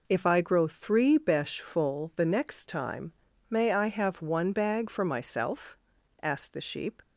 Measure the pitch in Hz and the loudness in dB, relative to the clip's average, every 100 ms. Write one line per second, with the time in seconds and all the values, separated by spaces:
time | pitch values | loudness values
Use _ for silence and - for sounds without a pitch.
0 | _ 190 185 175 170 180 160 - - 220 | _ 2 4 2 4 2 2 -2 0 4
1 | 262 302 311 151 143 - - 170 147 139 | 6 4 4 2 0 -8 -4 0 0 -2
2 | 160 - 165 208 302 - - 165 123 - | -6 -2 0 0 -2 -10 -8 -6 -6 -6
3 | 156 _ _ _ _ 220 226 202 214 214 | -10 _ _ _ _ 0 2 2 0 0
4 | 196 175 156 160 180 202 214 220 226 - | -2 -2 -2 0 0 0 0 -2 -4 -4
5 | 185 127 - 120 123 - - - _ _ | -2 -2 -4 -4 -2 -4 -12 -20 _ _
6 | _ _ 156 139 - - - - 160 - | _ _ -4 -4 -6 -12 -10 -6 -8 -10
7 | _ | _